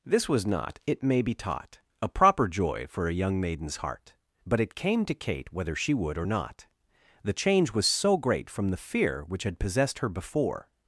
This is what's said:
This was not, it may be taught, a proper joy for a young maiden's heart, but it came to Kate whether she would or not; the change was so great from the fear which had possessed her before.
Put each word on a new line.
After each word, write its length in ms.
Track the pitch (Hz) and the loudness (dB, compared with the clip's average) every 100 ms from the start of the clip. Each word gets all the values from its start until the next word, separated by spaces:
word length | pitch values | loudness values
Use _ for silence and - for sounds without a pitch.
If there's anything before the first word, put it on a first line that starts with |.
This 220 | - 220 - | 0 0 2
was 200 | 135 98 | 0 2
not, 320 | 87 - - - | -2 -4 -8 -4
it 160 | - | -2
may 180 | 135 127 | 2 2
be 140 | 120 | 2
taught, 440 | 113 101 67 - - _ _ | -2 -4 -6 -8 -20 _ _
a 80 | 110 | -6
proper 380 | - 190 190 107 | 6 6 6 0
joy 400 | 87 85 57 64 | 2 0 0 -6
for 180 | - 85 | -2 -2
a 60 | |
young 260 | 87 95 95 | 0 0 0
maiden's 380 | 90 82 78 - | -2 -4 -6 -6
heart, 380 | 73 - - _ _ _ - | -6 -6 -14 _ _ _ -2
but 120 | 113 | 0
it 140 | 110 | 0
came 320 | - 185 233 | -2 0 0
to 80 | 208 | 0
Kate 400 | 156 - 73 - | -4 -4 -4 -6
whether 220 | 90 85 | -6 -4
she 180 | 76 - | -2 0
would 240 | 139 78 76 | 0 0 -2
or 80 | |
not; 440 | 87 110 60 - - _ _ _ _ _ | -2 -2 -4 -12 -20 _ _ _ _ _
the 100 | 101 | -6
change 400 | - 196 196 151 | -2 2 4 4
was 120 | 107 | 2
so 320 | 95 - 202 190 | 2 2 2 4
great 320 | 131 85 - | 2 0 -2
from 200 | - 98 | -2 -2
the 60 | 92 | -2
fear 480 | - 233 131 67 76 | -4 0 0 -2 -6
which 160 | 95 | -4
had 160 | 104 85 | -4 -2
possessed 400 | 98 104 139 - | 0 2 0 0
her 100 | 120 | -4
before. 640 | 90 - 151 120 - - _ | -4 -4 -2 -2 -4 -12 _